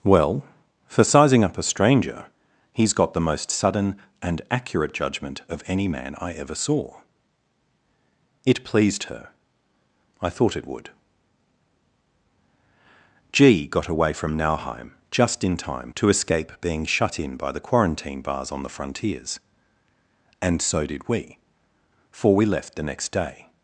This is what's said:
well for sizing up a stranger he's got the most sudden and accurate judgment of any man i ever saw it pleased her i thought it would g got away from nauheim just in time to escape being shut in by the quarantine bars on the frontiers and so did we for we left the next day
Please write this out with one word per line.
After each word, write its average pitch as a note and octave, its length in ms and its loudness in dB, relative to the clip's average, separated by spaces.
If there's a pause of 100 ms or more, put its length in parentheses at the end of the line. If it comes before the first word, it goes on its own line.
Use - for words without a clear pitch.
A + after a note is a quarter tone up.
well F#2+ 420 4 (420)
for - 160 2
sizing C3 400 6
up F#2 160 -2
a F2 40 -6
stranger G2+ 640 0 (480)
he's A2+ 200 2
got E2+ 200 2
the E2+ 80 -2
most D#2 300 -2
sudden G2+ 460 0 (220)
and E2+ 300 -4
accurate G2 440 -4
judgment C#2 540 -8
of E2 200 -10
any G2 200 -2
man C#2 300 -6
i F2+ 160 -10
ever D2+ 240 -10
saw - 440 -6 (1500)
it B2+ 180 2
pleased G#2+ 400 2
her - 260 -14 (920)
i F2+ 80 -2
thought - 260 0
it - 100 -8
would C2 240 -12 (2500)
g A2 320 8
got D#2+ 240 -2
away D#2 240 0
from D#2 240 -4
nauheim D2+ 560 -4 (180)
just - 320 2
in F2+ 140 0
time B1 380 -10
to G#2+ 120 2
escape E2 440 0 (100)
being D#2+ 240 -4
shut - 340 -4
in C2+ 160 -8
by C#2 160 -6
the C#2+ 80 -8
quarantine D#2 640 0
bars C#2 300 -6
on C#2 120 -8
the C2 60 -10
frontiers C#2 680 -8 (1000)
and F2 220 0
so D#2 240 -2
did D2 220 -10
we - 320 -4 (720)
for - 240 4
we G#2+ 100 4
left F2+ 300 -4
the D#2 80 -6
next - 280 -8
day D#2+ 380 -6 (140)